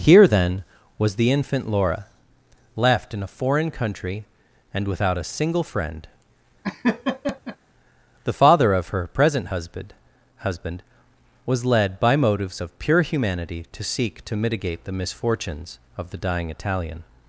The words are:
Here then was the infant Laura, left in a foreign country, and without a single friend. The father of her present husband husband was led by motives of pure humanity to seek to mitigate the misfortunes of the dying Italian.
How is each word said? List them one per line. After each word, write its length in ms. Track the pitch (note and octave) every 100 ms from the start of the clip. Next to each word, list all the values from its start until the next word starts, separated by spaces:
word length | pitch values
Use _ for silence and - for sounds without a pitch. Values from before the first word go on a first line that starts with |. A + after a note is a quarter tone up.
Here 260 | - F#3 F3+
then 360 | G#2 F2+ F#2+ - _ _ -
was 160 | G#2+
the 180 | G2 A#2
infant 380 | C#3+ C3+ C3+ A2+
Laura, 380 | G2+ F#2 F2+ G2+ _ _ _ _ _ _
left 380 | - B2+ A#2 -
in 80 | G#2
a 60 | G2
foreign 420 | - C3 C#3+ D#3+
country, 560 | - A2+ G2 F#2 G2+ G#2+ _ _ _ _
and 140 | G2+ G2+
without 280 | F#2 G2
a 160 | F2+ E2
single 320 | - D#3 E3+
friend. 440 | D#3+ G#2 D#2 D#2+ - _ _ _ _ _ G3 - B3 - C4+ C4 C#4+ - - - _ _ _ _ _ _
The 100 | -
father 400 | - C#3+ E3 A2+
of 140 | F#2+ F2
her 200 | G2 F2
present 360 | - D3+ C#3 F#2+
husband 460 | F#2 E2+ - G2+ - _ _ _ _
husband 440 | G2+ F2 E2+ F2+ _ _ _ _ _ _ -
was 200 | B2+ B2
led 340 | A#2 G2 F#2+
by 160 | A#2 D3
motives 460 | B2 G2+ F#2+ -
of 180 | F2 _
pure 240 | - E3+
humanity 640 | E3+ D3+ G#2+ F2+ E2 E2+ E2
to 100 | -
seek 420 | G#2+ - A#2 - -
to 100 | G#2+
mitigate 480 | A2+ A2 F#2 E2
the 80 | -
misfortunes 880 | F#2+ F2+ - A#2 A2+ - D2+ E2 - _ -
of 140 | F2
the 60 | E2+
dying 300 | F#2 F2 E2
Italian. 540 | D#2 - F#2+ E2 D#2+ - _